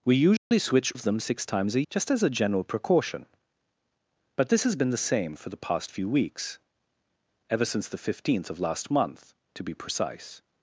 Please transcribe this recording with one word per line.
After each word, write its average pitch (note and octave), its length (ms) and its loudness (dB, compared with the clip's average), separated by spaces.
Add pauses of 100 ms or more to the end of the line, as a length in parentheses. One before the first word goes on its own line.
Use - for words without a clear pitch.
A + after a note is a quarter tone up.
"We B2+ 120 6
usually G3 440 4
switch - 320 2
of - 100 -14
them A2 180 0
six - 260 -4
times G#2 300 -2
a C3+ 140 2
just - 200 -4
as B3+ 120 2
a E3 80 2
general G2+ 340 0
precaution A2+ 640 0 (1080)
but - 120 2
this A#3 160 4
has A3+ 120 0
been C3 140 2
the B2 60 0
same F2+ 400 -2
for - 140 -12
the - 60 -10
past - 340 -4
few F#2+ 180 -4
weeks. A#2+ 500 -2 (920)
Ever A2+ 140 2
since A2 240 -4
the - 100 -10
fifteenth G#2+ 520 -2
of E2 80 -8
last E2+ 320 -4
month, A2+ 440 -2 (200)
to - 80 -12
be E2+ 120 -6
precise." - 680 -8 (200)